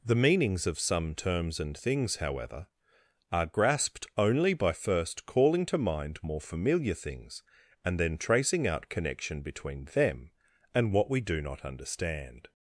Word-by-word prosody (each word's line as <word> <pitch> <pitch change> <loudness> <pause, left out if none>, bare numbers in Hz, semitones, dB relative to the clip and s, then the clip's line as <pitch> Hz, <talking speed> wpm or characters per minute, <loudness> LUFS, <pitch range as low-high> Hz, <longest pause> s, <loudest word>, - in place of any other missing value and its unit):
The 115 -1 +3
meanings 120 - +4
of - - -2
some 80 -2 0
terms 85 -1 -2
and 75 -1 -5
things, 130 - 0
however, - - -6 0.6
are 85 -1 +2
grasped 80 - +2
only 130 - +4
by 160 - +1
first 85 0 -2
calling 155 +8 +4
to - - +1
mind 75 0 -3
more 75 -1 -5
familiar 110 - 0
things 70 -6 -10 0.4
and 90 -1 -1
then 80 -2 +1
tracing 135 - +3
out - - -3
connection 75 - -4
between 70 -1 -9
them 65 -2 +1 0.4
and 120 -3 +3
what 105 +4 +3
we 130 -1 +1
do 85 -8 -2
not 75 -2 -9
understand. 65 -1 -6
85 Hz, 150 wpm, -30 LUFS, 75-125 Hz, 0.6 s, meanings